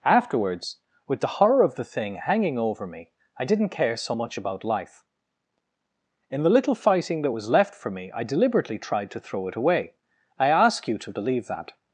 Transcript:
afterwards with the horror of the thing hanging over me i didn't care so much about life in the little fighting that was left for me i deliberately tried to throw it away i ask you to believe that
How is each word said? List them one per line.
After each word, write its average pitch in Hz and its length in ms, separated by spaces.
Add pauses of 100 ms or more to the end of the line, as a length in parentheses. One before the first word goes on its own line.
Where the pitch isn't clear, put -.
afterwards 123 720 (300)
with 135 120
the - 220
horror 240 200
of 165 140
the 127 80
thing 104 320
hanging 175 420
over 110 300
me 82 220 (280)
i 127 80
didn't 208 240
care 117 280
so - 180
much 117 260
about 98 260
life 104 400 (1300)
in 139 140
the 160 60
little 269 260
fighting 170 480
that 143 80
was 110 220
left 196 240
for - 160
me 92 240
i 117 80
deliberately 165 560
tried 104 320
to - 80
throw 95 280
it 90 80
away 123 380 (460)
i 135 100
ask 196 380
you 110 100
to 98 160
believe 117 340
that 82 280 (180)